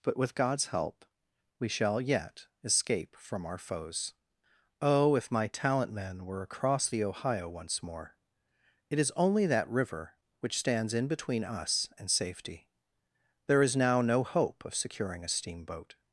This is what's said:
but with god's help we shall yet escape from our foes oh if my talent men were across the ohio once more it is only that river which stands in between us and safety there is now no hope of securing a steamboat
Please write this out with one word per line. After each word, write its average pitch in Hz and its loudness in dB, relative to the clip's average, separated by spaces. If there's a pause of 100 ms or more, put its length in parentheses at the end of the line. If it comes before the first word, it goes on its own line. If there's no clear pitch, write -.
but - 0
with 131 0
god's 135 2
help - -2 (540)
we 120 0
shall 107 2
yet 127 -2 (160)
escape - 0
from 92 -8
our 87 -6
foes 82 -6 (680)
oh 143 6
if 123 0
my 110 2
talent 135 0
men 95 -8
were 95 -6
across 135 0
the 110 0
ohio 101 -2
once 85 -8
more 82 -10 (760)
it 143 0
is 143 2
only 196 4
that 113 2
river 95 -2 (260)
which - -4
stands 113 0
in 123 0
between 131 -2
us 92 -4 (100)
and 98 -8
safety - -4 (760)
there 139 6
is 131 4
now 127 4
no 120 4
hope - 0
of - -10
securing 90 -4
a 85 -6
steamboat 85 -8 (160)